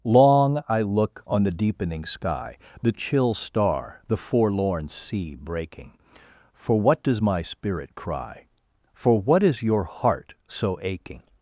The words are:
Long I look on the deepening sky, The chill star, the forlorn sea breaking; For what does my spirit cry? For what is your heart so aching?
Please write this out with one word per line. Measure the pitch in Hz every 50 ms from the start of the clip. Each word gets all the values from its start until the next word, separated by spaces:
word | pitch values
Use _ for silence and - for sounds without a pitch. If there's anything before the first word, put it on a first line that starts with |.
| _
Long | 113 110 123 135 139 139 139 139 139 143 147 -
I | - 110 113
look | 110 98 101 104 107 107 _ - _
on | - - 104 101
the | 98
deepening | 87 85 107 107 104 - 101 87 82 80 80
sky, | - - - - 92 80 65 60 - - _ - - - -
The | - 117
chill | 107 - - - 143 139 127 117 110
star, | - - - - 110 104 95 78 67 60 58 - - _ -
the | 110
forlorn | 95 - - - 120 110 104 101 98 98 98 90 82 78 73
sea | - - - - 113 101 87 78 71
breaking; | 65 71 78 85 82 82 78 - - 76 64 _ _ _ _ _ - - - _ _ _ _ _
For | _ - - 117 107
what | 104 127 160 -
does | - 143 123 104
my | 107 104 95 87
spirit | 85 - - _ - 104 95 82 69 - _
cry? | - - 87 78 67 62 55 53 - _ _ _ _ _ _ _ _ _ _ _
For | _ - 127 117 107
what | 95 123 160 190
is | 208 185 131 -
your | 113 113 110 104 90
heart | 80 - - - 120 101 - - - - _ _
so | _ - - - 101 92 -
aching? | - 95 95 87 _ - - 64 _ _ _ _